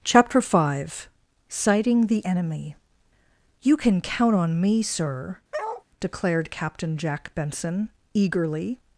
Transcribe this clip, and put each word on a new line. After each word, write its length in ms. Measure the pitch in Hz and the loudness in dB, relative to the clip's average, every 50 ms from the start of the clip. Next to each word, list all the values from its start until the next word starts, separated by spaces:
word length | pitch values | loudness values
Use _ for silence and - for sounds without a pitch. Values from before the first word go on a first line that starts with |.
| _ | _
CHAPTER 380 | - - 240 247 247 - 262 | 6 6 6 6 6 2 0
five 680 | 240 - - 175 156 147 143 139 143 160 - - - - _ _ _ _ _ _ _ | 0 4 2 2 2 2 -2 -4 -6 -8 -12 -14 -16 -18 _ _ _ _ _ _ _
SIGHTING 600 | _ - - - 220 202 214 214 247 240 233 233 | _ -8 -2 0 2 2 2 2 2 2 2 2
THE 200 | 202 226 214 - | 2 0 -2 0
ENEMY 520 | 185 180 175 175 165 156 147 143 151 143 _ _ _ _ _ _ _ _ _ _ _ _ _ _ _ _ _ | -2 -2 -2 -2 -4 -6 -8 -10 -12 -16 _ _ _ _ _ _ _ _ _ _ _ _ _ _ _ _ _
"You 140 | - 262 302 | 2 2 2
can 240 | 302 - 247 196 180 | 4 4 2 2 2
count 320 | - - - - 240 233 | 0 -4 0 2 2 4
on 280 | 220 185 170 165 165 165 | 4 4 2 0 0 2
me, 200 | 185 202 214 226 | 2 2 2 2
sir," 580 | 214 - - - 160 147 135 127 139 180 185 - _ _ - - 415 440 466 - _ _ _ _ | 0 -2 -4 -4 -4 -4 -4 -6 -8 -10 -12 -14 _ _ -10 -8 -6 -6 -8 -10 _ _ _ _
declared 500 | - 175 - - - 180 165 165 160 - | -8 -8 -6 -2 -2 0 0 0 -2 -4
Captain 480 | - - 170 156 _ - - 160 160 151 | -6 -6 -6 -6 _ -6 -6 -6 -4 -4
Jack 360 | 165 160 143 147 _ - _ | -4 -4 -4 -6 _ -10 _
Benson, 540 | 175 147 151 - - - 165 175 196 214 214 _ _ _ _ | -6 -6 -6 -6 -6 -6 -4 -4 -4 -6 -6 _ _ _ _
eagerly. 680 | _ 208 202 180 - 185 165 156 151 156 180 208 254 _ _ _ _ | _ 2 2 2 2 0 0 0 -2 -4 -6 -6 -8 _ _ _ _